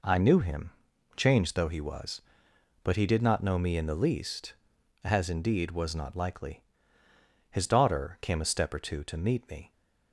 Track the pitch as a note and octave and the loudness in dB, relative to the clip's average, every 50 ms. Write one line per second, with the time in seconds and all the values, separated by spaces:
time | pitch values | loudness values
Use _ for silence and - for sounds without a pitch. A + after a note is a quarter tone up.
0 | - G2 F#2 F2+ F#2 A#2+ F3 F#3 A2 E2 C#2+ C#2+ - F2 - _ _ _ _ _ | 2 2 4 6 6 6 6 6 4 0 -4 -4 -8 -10 -16 _ _ _ _ _
1 | _ _ _ - - C3 C3+ A#2 F2 - - F2+ E2+ D#2 F2 D#2 D2 C#2+ D2 - | _ _ _ 2 4 6 6 6 4 2 0 -2 -2 -2 -2 -4 -6 -6 -8 -10
2 | - - - - _ _ _ _ _ _ _ _ _ _ _ _ _ F#2+ F#2 G#2 | -10 -12 -12 -14 _ _ _ _ _ _ _ _ _ _ _ _ _ -2 0 2
3 | G#2 G2 A2+ A2 A#2 A2+ A2 - - G2 F#2 F2+ F2+ F2+ E2+ E2 D#2 D#2 D2+ D#2+ | 2 2 2 4 4 2 2 2 2 0 0 2 2 0 0 0 -2 -2 0 0
4 | A#2 E3+ C3 D2+ - - - - - - - _ _ _ _ _ _ _ _ _ | 0 0 0 -2 -6 -10 -12 -12 -14 -16 -20 _ _ _ _ _ _ _ _ _
5 | - G2 A2 G2+ F2 F2+ F2 E2 E2+ A2+ A2+ F2+ E2+ E2 E2+ F2 E2 D#2+ D#2+ D#2+ | -2 0 0 0 0 0 -4 -2 0 0 0 0 -2 -2 -2 -4 -4 -4 -4 -6
6 | D2 C2+ - F2 F2 F2+ - - - C#2+ D2+ - _ _ _ _ _ _ _ _ | -8 -8 -6 -6 -6 -6 -6 -8 -12 -12 -12 -14 _ _ _ _ _ _ _ _
7 | _ _ _ _ _ _ _ _ _ _ - G2 F2+ - B2 A#2+ C#3 B2 - C#2 | _ _ _ _ _ _ _ _ _ _ -4 -4 0 2 4 4 4 4 2 -2
8 | C#2 D#2 E2+ _ - - F2 D#2 D#2+ - - - E2 - D2 D2 - - D#2+ D2+ | -4 -8 -10 _ -4 -2 -2 -2 0 -2 0 0 -2 -2 -4 -10 -8 -8 -8 -8
9 | C#2+ - - D#2+ E2+ A2+ B2+ A#2+ _ - D#2+ C#2 - _ _ _ _ _ _ _ | -8 -8 -6 -4 -2 -2 -2 -2 _ -10 -16 -16 -16 _ _ _ _ _ _ _
10 | _ _ | _ _